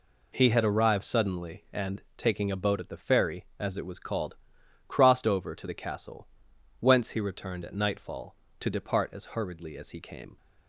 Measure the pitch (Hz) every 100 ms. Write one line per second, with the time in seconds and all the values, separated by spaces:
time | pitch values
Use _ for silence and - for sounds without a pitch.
0 | _ _ _ - 127 117 110 104 113 104
1 | - 120 101 90 85 82 _ - 98 98
2 | - - 120 104 101 95 101 101 87 90
3 | - 127 90 85 - - 101 92 82 87
4 | - 95 78 - _ _ _ _ _ -
5 | 131 123 110 98 87 80 80 - 90 71
6 | - - - - - _ - _ 123 127
7 | 113 113 101 - 95 90 87 101 104 -
8 | - 67 - _ _ _ - 98 - 110
9 | 95 98 - - 98 82 82 71 76 85
10 | - 71 52 - _ _